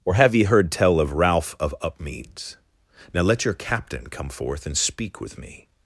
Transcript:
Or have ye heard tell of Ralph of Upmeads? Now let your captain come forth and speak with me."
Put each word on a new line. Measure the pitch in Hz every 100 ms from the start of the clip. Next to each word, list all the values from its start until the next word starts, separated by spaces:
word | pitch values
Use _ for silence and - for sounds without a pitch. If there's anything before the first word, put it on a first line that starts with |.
Or | -
have | 95 131
ye | 113
heard | 98 110 87
tell | - 92 82
of | 71
Ralph | 76 87 85 - -
of | 76 71
Upmeads? | 82 - 76 65 64 - - - _ _ _ _ -
Now | 90
let | 90 117
your | 123
captain | 95 - 117 - 62 62
come | - 69
forth | - 64 71
and | 76 73
speak | - - 107 -
with | - -
me." | - - _ _